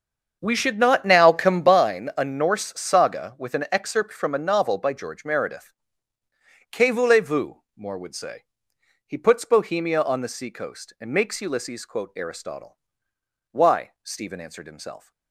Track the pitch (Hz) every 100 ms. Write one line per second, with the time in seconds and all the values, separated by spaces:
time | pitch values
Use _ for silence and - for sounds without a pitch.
0 | _ _ _ _ 196 233 269 214 240 -
1 | 196 180 165 165 190 180 156 185 120 92
2 | 127 - 139 139 160 202 - - - 185
3 | 139 92 85 127 127 143 147 196 - 220
4 | 208 - 160 143 165 208 160 98 139 135
5 | 85 80 147 151 98 76 _ _ _ _
6 | _ _ _ _ _ _ _ - 247 233
7 | 247 226 147 147 92 - _ _ 101 95
8 | 90 - 80 57 _ _ _ _ _ _
9 | _ 147 220 240 - 226 202 170 170 160
10 | 143 131 123 - 123 - 87 - - _
11 | 113 165 226 - 190 127 - 117 - 113
12 | 95 - 85 - 85 69 53 _ _ _
13 | _ _ _ _ _ 117 165 107 - _
14 | - - 101 90 82 87 78 78 - -
15 | _ _ _